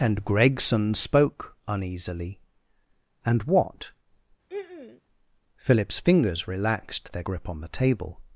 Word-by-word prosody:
"And" 105 Hz, -5 st, 0 dB
Gregson 110 Hz, -1 st, +3 dB
spoke, 145 Hz, +4 st, +3 dB
uneasily. 90 Hz, -2 st, -6 dB, 0.8 s
"And 115 Hz, -2 st, 0 dB
what?" 185 Hz, -, 0 dB, 1.7 s
Philip's 115 Hz, -7 st, +2 dB
fingers 105 Hz, -, +2 dB
relaxed 100 Hz, +3 st, -3 dB
their 90 Hz, -, -8 dB
grip 90 Hz, 0 st, -8 dB
on 80 Hz, -3 st, -9 dB
the 80 Hz, -, -13 dB
table. 95 Hz, -11 st, -2 dB
105 Hz, 100 wpm, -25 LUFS, 90-120 Hz, 1.7 s, Gregson